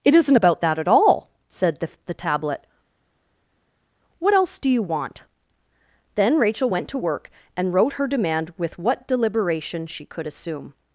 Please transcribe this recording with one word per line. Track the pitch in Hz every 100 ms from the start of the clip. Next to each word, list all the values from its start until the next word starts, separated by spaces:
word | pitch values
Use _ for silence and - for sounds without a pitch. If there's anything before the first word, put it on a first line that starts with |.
"It | -
isn't | 320 330
about | 262 180 165
that | 165 156
at | 156
all," | 240 415 - _ _ _
said | - 175 151
the | 160 _
the | -
tablet. | 165 175 147 151 139 _ _ _ _ _ _ _ _ _ _ _ _ _ _ _ _
"What | 359
else | 403 381 -
do | 269
you | 247
want?" | 180 156 131 - _ _ _ _ _ _ _ _ _
Then | - 202 311
Rachel | 214 220 254
went | 180 156
to | 277
work | 175 147 - _ _ -
and | 185
wrote | 180 254
her | - 277
demand | 262 180 160 160 -
with | 170 -
what | 180 - -
deliberation | 254 226 214 185 160 - 170 160
she | -
could | 147 - 147
assume. | - 170 151 139 _ _